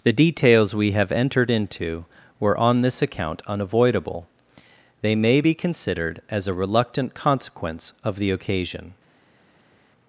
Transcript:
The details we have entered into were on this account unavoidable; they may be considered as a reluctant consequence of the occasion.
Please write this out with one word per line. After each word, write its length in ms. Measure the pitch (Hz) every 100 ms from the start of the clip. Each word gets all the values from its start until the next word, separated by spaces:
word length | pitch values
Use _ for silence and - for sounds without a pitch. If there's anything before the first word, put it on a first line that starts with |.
The 100 | 123
details 600 | 113 160 156 131 113 104
we 180 | 107 104
have 200 | 104 98
entered 400 | 95 135 135 120
into 540 | 113 101 - 85 82 82 - - _
were 180 | 104 101
on 240 | 117 123
this 200 | 127 -
account 420 | 143 - 80 82 -
unavoidable; 800 | 101 98 113 123 104 78 85 85 _ _ - _ _ _ _
they 140 | 107
may 260 | 110 110 139
be 160 | 156
considered 680 | 160 180 165 - 85 82 82 -
as 180 | 107 95
a 60 |
reluctant 640 | 90 95 113 123 - 123
consequence 800 | - 151 135 - - 82 80 - _
of 120 | 113 98
the 140 | 101
occasion. 640 | 92 - 95 87 87 85 92 _ _ _ _ _ _ _ _ _ _